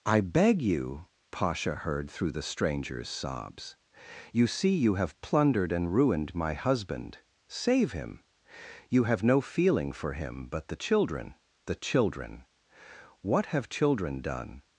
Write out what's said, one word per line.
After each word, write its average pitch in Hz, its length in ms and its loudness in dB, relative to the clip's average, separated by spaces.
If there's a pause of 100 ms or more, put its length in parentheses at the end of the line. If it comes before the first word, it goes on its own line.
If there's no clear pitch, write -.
"I 107 160 6
beg 170 400 2
you!" 76 440 -2 (240)
Pasha 82 460 -2
heard 73 340 -4
through 85 220 -2
the 73 100 -6
stranger's 71 640 -4
sobs. 60 720 -10 (560)
"You 117 140 4
see 190 280 2
you 117 200 4
have 92 260 -2
plundered 127 500 2
and 87 220 0
ruined 98 400 2
my 80 200 -2
husband. 76 680 -4 (280)
Save 240 440 0
him.... 62 320 -8 (680)
You 123 140 6
have 107 200 2
no 131 180 6
feeling 131 500 2
for 71 220 -4
him, 65 340 -6
but 80 200 -6
the 82 80 -6
children... 80 600 -2 (320)
the 85 100 -4
children... 67 720 -2 (760)
What 135 240 0
have 143 220 -2
children 92 540 0
done?" 64 400 -8 (160)